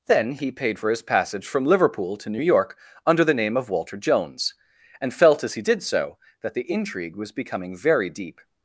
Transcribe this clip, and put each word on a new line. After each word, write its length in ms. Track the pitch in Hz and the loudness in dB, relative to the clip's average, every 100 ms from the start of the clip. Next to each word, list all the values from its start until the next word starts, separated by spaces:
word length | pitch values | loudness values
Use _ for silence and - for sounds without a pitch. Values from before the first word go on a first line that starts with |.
| - | 2
Then 260 | 180 113 | 2 2
he 180 | 139 139 | -4 -6
paid 280 | 127 127 98 | -4 -4 -2
for 120 | 107 | -2
his 120 | 113 | -2
passage 440 | - 107 87 101 - | 0 0 0 -8 -4
from 200 | 139 135 | -2 2
Liverpool 500 | 190 160 - 90 104 | 4 4 0 -6 -6
to 120 | 113 | -6
New 120 | 107 | -2
York 380 | 170 120 95 - - - | 2 2 2 -10 -20 -4
under 180 | - 165 | 0 4
the 100 | 156 | 4
name 240 | 131 107 123 | 2 0 -2
of 120 | 117 | -2
Walter 280 | 90 82 101 | -4 -4 -6
Jones, 560 | 156 123 78 65 - - _ _ _ - | 0 2 0 -6 -8 -8 _ _ _ -8
and 120 | 131 | -8
felt 300 | - 165 147 | 6 6 6
as 120 | 113 | 0
he 60 | 117 | -4
did 220 | 107 220 | -2 -2
so 360 | 143 95 71 - _ _ | 0 -2 -2 -10 _ _
that 120 | 113 | -6
the 160 | 120 139 | -6 -4
intrigue 460 | 208 208 95 85 92 | -4 -4 -6 -8 -8
was 160 | 107 | -10
becoming 440 | - 123 101 92 90 | -8 -8 -8 -8 -2
very 340 | 143 147 92 | 2 2 0
deep. 300 | 80 85 - _ _ | -6 -12 -14 _ _